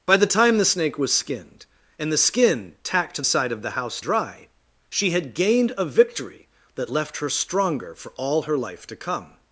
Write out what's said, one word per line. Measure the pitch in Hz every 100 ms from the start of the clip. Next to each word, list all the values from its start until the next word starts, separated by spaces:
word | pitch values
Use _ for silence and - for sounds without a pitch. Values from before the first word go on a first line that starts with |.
By | - 190
the |
time | 196 202 233 220
the |
snake | 190 180 160 131
was | 135
skinned, | - - 120 85 - - _ _ -
and | 156
the | 151
skin | - 247 233 131 95 -
tacked | - 185 165 -
to |
side | 139 156 127
of | 113
the | 107
house | 104 123 -
dry, | 143 214 123 92 - _ _ _ _
she | - 196
had | 175 143
gained | 117 190 240 233 -
a |
victory | 165 123 240 - 107 - _ _ _
that | - 120
left | 139 151 -
her | 147
stronger | - - 190 190 139 87
for | 80 - -
all | 135 156
her | 151 147
life | 107 90 -
to | -
come. | 175 156 78 _ _